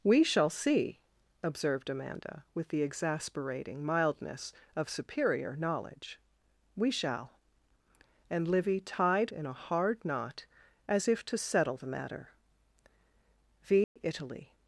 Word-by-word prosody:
'We 230 +10 +9
shall 150 - +5
see,' 285 - +2 0.4
observed 145 -4 -1
Amanda, 135 +3 -7
with 165 -1 -4
the 155 -2 +1
exasperating 145 -2 -3
mildness 160 -1 0 0.2
of - - -2
superior 130 - 0
knowledge. 165 0 -4 0.6
'We 235 +6 +3
shall!' - - -2 1.0
and 170 0 0
Livy 185 +2 +3
tied 195 +4 +3
in 155 -6 -7
a 130 - -6
hard 185 - 0
knot - - -4 0.4
as 200 0 +2
if 230 0 +3
to 230 - -1
settle 155 - +2
the 130 - -12
matter. 130 - -7 1.3
V. 195 +1 +4
ITALY. 155 -4 -6
165 Hz, 120 wpm, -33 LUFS, 145-200 Hz, 1.3 s, We